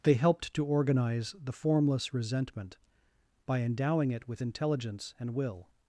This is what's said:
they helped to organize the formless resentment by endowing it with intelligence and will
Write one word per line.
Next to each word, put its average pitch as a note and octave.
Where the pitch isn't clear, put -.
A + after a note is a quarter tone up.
they D3
helped E3
to D3+
organize C3
the B2+
formless D3
resentment A#2
by C3
endowing C3+
it A#2
with A#2+
intelligence A#2+
and A#2+
will A#2